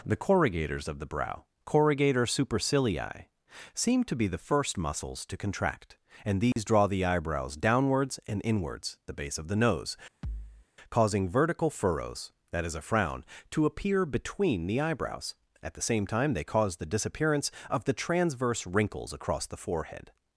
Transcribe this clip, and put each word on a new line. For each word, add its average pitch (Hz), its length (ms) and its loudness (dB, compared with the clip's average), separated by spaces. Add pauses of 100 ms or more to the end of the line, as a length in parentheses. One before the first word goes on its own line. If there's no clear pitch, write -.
The 107 140 0
corrugators 85 680 2
of 76 100 -6
the 73 80 -8
brow 67 400 -6 (220)
(corrugator 139 580 4
supercilii) 110 1000 0 (500)
seem 247 300 2
to - 100 -2
be 113 140 2
the 85 100 -2
first 143 400 0
muscles 73 480 -4
to 95 100 -8
contract; - 640 -4 (260)
and 98 160 0
these 120 240 2
draw 104 220 6
the 92 180 0
eyebrows 78 520 0
downwards 131 720 2
and 104 160 -2
inwards 87 600 -2
the - 60 -10
base 73 260 -6
of 78 100 -10
the 101 80 -2
nose, 104 400 2 (920)
causing 101 400 2
vertical 156 400 2
furrows, 67 640 -2 (160)
that 85 160 -2
is 80 80 -6
a 78 80 -6
frown, 78 420 0 (280)
to 156 120 2
appear 190 400 0
between 123 640 -2
the 107 120 0
eyebrows; - 580 -4 (260)
at 80 100 -8
the - 160 -6
same 107 180 2
time 123 280 0
they 76 100 -2
cause 107 320 0
the 82 160 -6
disappearance 147 580 0 (200)
of 131 160 -2
the 135 80 2
transverse 131 720 0
wrinkles 87 480 0
across 73 320 -2
the - 100 -10
forehead. - 560 -4 (240)